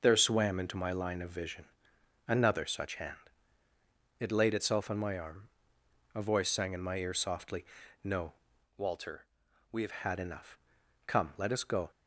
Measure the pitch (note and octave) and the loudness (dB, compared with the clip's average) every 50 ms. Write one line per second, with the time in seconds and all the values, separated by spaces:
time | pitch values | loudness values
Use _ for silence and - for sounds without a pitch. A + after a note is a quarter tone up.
0 | - B2 A2+ G#2+ - - A#2 A2 G#2+ G2+ F#2+ F#2 F#2 F2 F#2+ F#2+ F#2 F2+ F#2 F#2 | 8 8 8 8 6 6 4 4 4 4 2 -2 -2 -4 -4 -2 -2 0 0 0
1 | F2+ F2+ F2+ F2+ F2 F2 E2+ F2 E2+ D#2+ - - - - _ _ _ _ _ _ | -2 -2 -4 -4 -8 -8 -6 -6 -6 -6 -8 -12 -16 -20 _ _ _ _ _ _
2 | _ _ _ _ _ - A#2 B2 A#2+ A2 G2+ E2 D2+ - - - D2 - - - | _ _ _ _ _ 0 2 6 6 6 4 2 -2 -4 -4 -6 -6 -8 -6 -8
3 | D#2+ D2 D2 - - - _ _ _ _ _ _ _ _ _ _ _ _ _ _ | -8 -10 -10 -14 -20 -20 _ _ _ _ _ _ _ _ _ _ _ _ _ _
4 | _ _ _ _ A#2+ G2 A2 G#2+ A2 A2 G#2 G2+ - - A2+ G#2+ - - G#2 G#2 | _ _ _ _ -4 0 4 4 4 4 4 2 0 2 0 0 0 -2 -4 -2
5 | G#2+ G#2 G2 F2+ E2 D#2+ E2 F#2+ G#2 - _ _ _ _ _ _ _ _ _ _ | -2 -2 -4 -4 -6 -10 -12 -14 -18 -20 _ _ _ _ _ _ _ _ _ _
6 | _ _ _ A2 G#2 G#2+ G#2+ G2+ F#2 - - - G2 F#2+ F#2 F2+ F#2 F#2 F#2 F#2+ | _ _ _ -4 0 2 2 4 4 2 0 0 -2 -2 -2 -4 -4 -4 -2 -2
7 | F#2 F2+ F#2 - - G2 F2+ F2 - - G2+ F2 - - - - - - - _ | -2 -2 -2 -2 -2 -2 -4 -4 -4 -6 -8 -8 -8 -10 -20 -20 -20 -20 -20 _
8 | - G2 G2 F#2 E2+ D#2 - _ _ _ _ _ _ _ _ - G2+ F#2+ F2 - | -4 -2 -2 -2 -2 -6 -10 _ _ _ _ _ _ _ _ -6 -4 -4 -4 -4
9 | - F2 D2+ - - _ _ _ _ _ _ _ _ _ - A2+ A2 G2+ - - | -8 -12 -12 -12 -16 _ _ _ _ _ _ _ _ _ -4 -4 -4 -4 -6 -4
10 | - G2+ F#2 F#2 F2+ F2+ D#2 C#2 - - - _ _ _ _ _ _ _ _ _ | -2 -2 -2 -2 -4 -6 -8 -12 -14 -20 -20 _ _ _ _ _ _ _ _ _
11 | _ - - A2+ F2 D2+ - - G2 G#2+ B2+ B2+ - - A#2 F#2+ E2+ - _ _ | _ 0 0 0 0 0 -4 -4 -2 -2 -2 -2 -2 -2 -2 -2 -2 -4 _ _
12 | _ | _